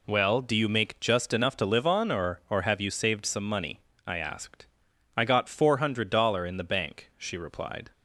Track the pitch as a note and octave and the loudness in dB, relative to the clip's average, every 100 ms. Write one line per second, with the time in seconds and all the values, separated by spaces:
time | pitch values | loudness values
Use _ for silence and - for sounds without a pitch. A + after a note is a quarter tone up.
0 | - G#2 G2 B2 B2+ A2 A2 A2 G#2+ - | 2 2 4 2 2 2 2 2 0 -2
1 | - A#2+ - A#2 B2+ - G2 A2+ D#3 G3 | 2 2 2 0 0 0 2 2 2 0
2 | A3+ A#2 F2+ F2 _ G3+ A2+ G2+ G2 - | 0 0 -2 -4 _ 0 0 0 -2 0
3 | A2 G#2+ - G#2+ G2+ G#2 D#2 - _ _ | -2 0 -4 -4 -2 -4 -4 -12 _ _
4 | - F2 D2+ - - - - _ _ _ | -8 -6 -6 -8 -14 -20 -20 _ _ _
5 | _ - A#2 B2+ - - D3+ C3+ D3 A#2+ | _ -2 2 2 2 2 2 4 0 -4
6 | G#2 A2 A2+ F#2+ F2 F#2 F2 G2 D#2 - | 0 2 2 0 -4 -6 -2 -2 -4 -10
7 | - _ - F2 E2 - - - - _ | -20 _ -10 -8 -8 -8 -8 -10 -14 _